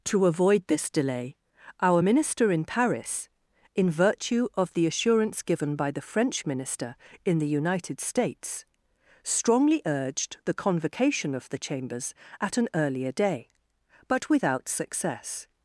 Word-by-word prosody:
To 195 Hz, -2 st, +3 dB
avoid 185 Hz, +3 st, +4 dB
this 155 Hz, 0 st, +1 dB
delay 130 Hz, -3 st, -2 dB, 0.4 s
our 175 Hz, -2 st, +5 dB
minister 230 Hz, -, +4 dB
in 160 Hz, -2 st, +1 dB
Paris, 240 Hz, +6 st, -1 dB, 0.5 s
in 190 Hz, -2 st, +4 dB
virtue 215 Hz, -, +2 dB
of 185 Hz, -3 st, 0 dB
the 170 Hz, -1 st, +2 dB
assurance 220 Hz, +6 st, +2 dB
given 150 Hz, -4 st, -1 dB
by 140 Hz, -1 st, -1 dB
the 145 Hz, -, -6 dB
French 225 Hz, -, -1 dB
minister 130 Hz, -2 st, -5 dB, 0.3 s
in 175 Hz, -5 st, +2 dB
the 150 Hz, -1 st, 0 dB
United 150 Hz, 0 st, -1 dB
States, 250 Hz, -, -2 dB, 0.6 s
strongly 290 Hz, +7 st, +4 dB
urged 135 Hz, -4 st, -2 dB
the 175 Hz, -, -1 dB
convocation 175 Hz, -, 0 dB
of 125 Hz, -, -8 dB
the 140 Hz, -, -5 dB
Chambers 130 Hz, -4 st, -6 dB, 0.3 s
at 205 Hz, +2 st, -2 dB
an 235 Hz, -1 st, +1 dB
earlier 130 Hz, -5 st, -1 dB
day, 200 Hz, +7 st, -1 dB, 0.6 s
but 260 Hz, +3 st, 0 dB
without 135 Hz, -, +2 dB
success. -, -, -3 dB
175 Hz, 140 wpm, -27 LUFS, 145-215 Hz, 0.6 s, our